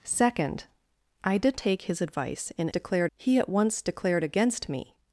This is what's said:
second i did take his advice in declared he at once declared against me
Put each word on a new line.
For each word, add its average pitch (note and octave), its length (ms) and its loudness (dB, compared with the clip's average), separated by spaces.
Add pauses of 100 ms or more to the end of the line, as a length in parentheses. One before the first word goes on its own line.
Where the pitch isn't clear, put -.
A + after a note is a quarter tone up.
second - 600 0 (580)
i F#3+ 140 2
did C4 200 2
take F#3+ 260 0
his - 180 -4
advice C#3+ 560 -6
in E3+ 180 -2
declared F3 460 0
he B3+ 220 2
at - 120 2
once G#3 320 2
declared F3 420 0
against G#3 460 0
me - 260 -8 (160)